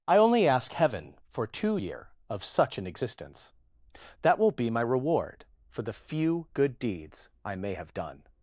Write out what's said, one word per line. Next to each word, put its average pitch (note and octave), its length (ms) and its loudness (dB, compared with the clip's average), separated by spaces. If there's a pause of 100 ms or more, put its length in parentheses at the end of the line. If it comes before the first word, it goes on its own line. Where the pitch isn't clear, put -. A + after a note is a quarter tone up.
I F3 100 6
only A3 300 6
ask B2+ 260 2
Heaven G#2+ 420 -2 (140)
for A#2 160 -4
two G#3+ 320 -2
year F2+ 380 -6 (160)
of G2+ 160 -6
such - 340 0
an G2 80 -8
existence. - 680 -10 (680)
That E3 160 4
will G#3+ 140 4
be A#2 180 -2
my A2+ 100 0
reward B2+ 640 -2 (240)
for - 140 -8
the A2 100 -6
few D#3+ 640 -4
good C#3 240 0
deeds F2 520 -8 (140)
I G2+ 120 -6
may F#2+ 180 -4
have D#2+ 180 -12
done. D2+ 300 -8 (200)